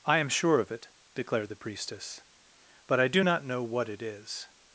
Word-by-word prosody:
"I 150 +1 +6
am 155 -3 +2
sure 160 +3 +5
of - - -2
it," 115 - -9 0.2
declared 110 -3 -2
the 105 - -11
priestess. 100 -2 -8 0.6
"But 130 - +3
I 130 - +7
do 190 +5 +5
not 170 -6 +3
know 125 -1 -3
what 120 0 -2
it 105 +1 -9
is. 110 0 -8
120 Hz, 200 wpm, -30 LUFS, 110-150 Hz, 0.6 s, I